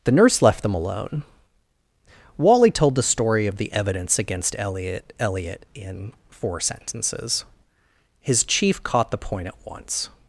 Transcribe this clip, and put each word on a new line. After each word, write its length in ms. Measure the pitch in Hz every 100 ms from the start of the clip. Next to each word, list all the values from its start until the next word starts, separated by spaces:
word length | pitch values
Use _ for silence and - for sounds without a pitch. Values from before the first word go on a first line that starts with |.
The 80 | -
nurse 300 | 139 240 -
left 220 | 113 -
them 120 | 107
alone. 500 | 92 101 98 - 151 - _ _ _ _ _ _ _ _ - - -
Wally 320 | 165 247 233
told 240 | - 147
the 80 | 131
story 440 | - - 113 110 104
of 120 | 101
the 140 | 107
evidence 440 | 107 101 92 90 -
against 380 | 101 92 - -
Elliot 540 | 101 95 92 92 - -
Elliot 460 | 113 95 85 - -
in 380 | - 98 92 98 - _
four 280 | - 107 85
sentences. 840 | - - - 117 - - 117 - - _ _ _ _ _ _ _
His 220 | - 123
chief 380 | - - 196 -
caught 280 | - 120 113
the 80 | -
point 300 | - 98 87
at 180 | - -
once. 440 | 80 - - - _